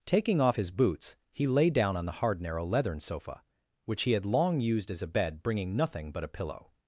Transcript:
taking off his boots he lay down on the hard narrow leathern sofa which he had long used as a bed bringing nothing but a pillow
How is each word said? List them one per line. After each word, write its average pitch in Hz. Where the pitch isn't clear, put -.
taking 202
off 127
his 92
boots 95
he 143
lay 143
down 101
on 87
the -
hard 101
narrow 85
leathern 92
sofa -
which 110
he 123
had 98
long 147
used 113
as 87
a 90
bed 82
bringing 101
nothing 95
but 80
a 76
pillow -